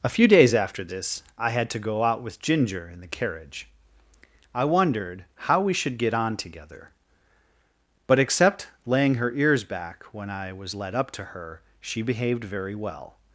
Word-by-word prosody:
A - - +1
few 235 +1 +6
days 125 - +9
after 100 -2 -1
this 95 +1 -5 0.2
I 115 - -1
had 115 -1 -1
to 115 - -4
go 110 +1 -3
out 115 0 +1
with 110 - -12
Ginger 110 - 0
in 90 0 -18
the 90 - -18
carriage. 80 -6 -7 0.8
I 125 +2 -1
wondered 110 - 0
how - - +2
we 195 -1 +1
should 145 -9 -2
get 115 -1 0
on 115 -1 -1
together; 85 -5 -13 1.1
but 130 +1 +6
except 185 +9 +4 0.2
laying 135 +2 +3
her 120 0 -2
ears 145 -5 +3
back 85 -1 -10
when 100 -2 -10
I 95 -1 -8
was 95 +1 -9
led 100 0 -8
up 135 +1 -2
to 105 - -9
her, 80 -4 -14 0.2
she 115 - -5
behaved 120 0 -2
very 100 -1 -7
well. 105 -2 -10
110 Hz, 180 wpm, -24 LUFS, 95-130 Hz, 1.1 s, days